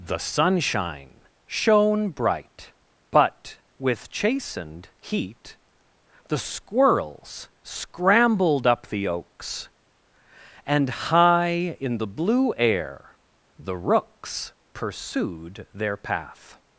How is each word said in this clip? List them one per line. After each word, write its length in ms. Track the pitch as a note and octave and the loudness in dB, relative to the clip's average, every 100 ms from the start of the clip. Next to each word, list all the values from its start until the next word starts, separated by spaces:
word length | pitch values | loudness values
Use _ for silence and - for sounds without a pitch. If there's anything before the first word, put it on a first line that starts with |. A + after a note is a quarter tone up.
The 140 | F2 E2+ | -6 -6
sunshine 1040 | - - E3+ F#3 - A2 F2 D2 C2+ - _ _ | -2 2 4 4 0 -2 -4 -8 -16 -20 _ _
shone 640 | _ - - G#3+ G#3 G#3 G#3 | _ -2 4 6 4 2 -2
bright, 640 | C#3 A2+ D#2+ - - - _ _ _ _ | 0 0 0 -6 -20 -20 _ _ _ _
but 480 | D3+ B2+ _ - - _ _ | 4 4 _ -20 -20 _ _
with 320 | C3 A#2+ - | -2 -2 -6
chastened 800 | - G#3 C4+ - - D#2 D#2+ - _ | -2 0 0 -6 -10 -10 -12 -16 _
heat, 580 | - G#3 G2 A2+ - - _ _ _ _ _ _ _ | -4 -4 -4 -10 -20 -20 _ _ _ _ _ _ _
the 120 | D3+ | -6
squirrels 1120 | - - - A3 C4+ C3 D#2 C#2+ - - - _ | -6 -12 -4 2 4 4 -2 -12 -18 -18 -20 _
scrambled 1040 | - - - - F3+ G#3+ A#3+ G#3 F3+ C#3+ | -16 -14 -12 0 4 6 4 4 4 4
up 220 | B2+ A#2+ - | 4 2 0
the 200 | G#2+ G2 | -4 -2
oaks, 600 | F2 - _ - - - _ _ _ _ _ _ - - - | -4 -6 _ -12 -12 -14 _ _ _ _ _ _ -20 -20 -16
and 240 | - D3 C3 | -2 0 0
high 880 | - - E3 F3 F3 F3 E3+ F3+ - | -4 0 4 6 4 2 -2 -4 -4
in 200 | C3+ A#2 | -4 -4
the 100 | G#2+ | -4
blue 460 | G#2+ F3 B3 C4 - | -4 0 2 0 2
air 640 | A#2 F#2+ C#2+ C2+ - _ _ _ _ - | 2 2 -4 -12 -20 _ _ _ _ -12
the 180 | D#2 F2+ | -8 -4
rooks 760 | G2 G#3+ - _ - - - _ _ | 0 0 0 _ -14 -12 -12 _ _
pursued 920 | - A2 - - - C#3+ E2 E2 G2 F#2+ | -8 -8 -8 -8 -4 -4 -6 -12 -14 -16
their 240 | G2+ G#2+ G2+ | -4 -4 -4
path. 600 | - F#2 D#2 - - - _ | -4 -6 -6 -18 -20 -20 _